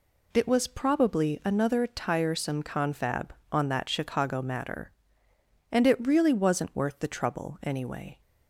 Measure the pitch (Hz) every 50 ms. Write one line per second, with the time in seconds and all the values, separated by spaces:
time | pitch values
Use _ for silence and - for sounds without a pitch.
0 | _ _ _ _ _ _ _ 233 - - 254 247 247 - _ - - 269 294 302
1 | 262 214 - 160 156 151 147 - - 202 202 208 220 226 247 240 240 233 _ -
2 | - - 170 165 165 160 160 - - - 151 147 147 - - 151 143 147 147 -
3 | 131 123 127 - - - - _ _ _ - 151 147 135 135 131 - - - -
4 | 151 - - 147 139 131 131 131 131 127 127 120 123 - - - - - _ _
5 | _ _ _ _ _ _ _ _ _ _ _ _ _ _ - 240 240 262 240 -
6 | 233 262 294 330 330 320 262 202 190 185 180 - - - _ - 139 143 - _
7 | - 147 - - - 120 - - - - 147 - - 151 139 135 127 123 135 -
8 | - - - _ _ _ _ _ _